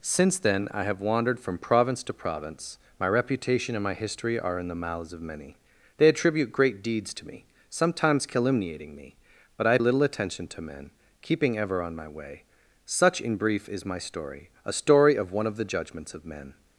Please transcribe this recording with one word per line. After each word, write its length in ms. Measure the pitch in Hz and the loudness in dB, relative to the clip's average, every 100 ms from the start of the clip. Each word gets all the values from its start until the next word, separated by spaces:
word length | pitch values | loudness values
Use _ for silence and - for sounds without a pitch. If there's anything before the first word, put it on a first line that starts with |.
"Since 380 | - - 185 180 | -2 2 2 4
then 280 | 107 98 101 | 2 2 -2
I 120 | 104 | -4
have 160 | 98 95 | -2 -2
wandered 400 | 101 113 120 117 | 0 2 0 -2
from 200 | - 87 | -4 -8
province 420 | - 120 120 123 | 2 4 4 0
to 100 | - | -6
province. 680 | - 92 78 76 78 - - _ _ | -6 -4 -4 -8 -12 -14 -16 _ _
My 100 | 95 | 2
reputation 680 | 113 120 139 - 123 - 113 | 2 0 -4 0 0 0 -4
and 80 | |
my 100 | 101 | -4
history 460 | 92 107 - 117 117 | -4 -6 -4 -4 -2
are 180 | 90 90 | -2 -4
in 120 | 87 | -4
the 60 | 87 | -6
mouths 360 | 85 85 82 | -6 -6 -8
of 100 | 85 | -10
many. 360 | 82 78 71 - _ _ _ - | -10 -10 -14 -20 _ _ _ 6
They 100 | 156 | 6
attribute 460 | 156 170 156 120 | 6 0 2 -2
great 280 | 123 135 101 | 2 2 2
deeds 320 | 107 110 98 - | -4 -4 -4 -12
to 120 | - | -14
me, 200 | - _ _ _ | -16 _ _ _
sometimes 580 | - 170 170 156 143 - | 0 0 2 2 2 2
calumniating 680 | 127 123 127 90 76 76 73 | 0 2 2 -2 -8 -12 -14
me, 220 | 69 _ _ _ _ - | -18 _ _ _ _ 0
but 100 | 110 | 4
I 100 | 123 | 6
little 240 | 120 135 | 6 4
attention 460 | 143 - 98 - 85 | 2 0 -4 -4 -10
to 140 | - | -10
men, 280 | 80 71 71 _ _ _ | -10 -10 -16 _ _ _
keeping 360 | - 160 143 110 | -4 2 2 0
ever 240 | 101 92 | 0 -2
on 140 | 85 82 | -2 -8
my 120 | 78 | -10
way. 360 | 76 71 71 _ _ _ _ | -12 -14 -16 _ _ _ _
Such 380 | - - 180 - | -8 2 4 4
in 160 | 120 104 | -4 0
brief 320 | 110 101 - | 0 0 -4
is 160 | 101 95 | -8 -6
my 120 | 90 | -8
story, 520 | - - 73 71 - _ - | -8 -10 -10 -12 -18 _ -8
a 60 | |
story 420 | - - 143 147 123 | -2 6 8 8 6
of 160 | 92 | 0
one 140 | 101 110 | -2 -2
of 100 | 104 | -2
the 80 | |
judgments 500 | 104 92 78 80 78 | -4 -4 -6 -12 -12
of 120 | - 82 | -14 -12
men." 280 | 73 69 - _ | -12 -14 -18 _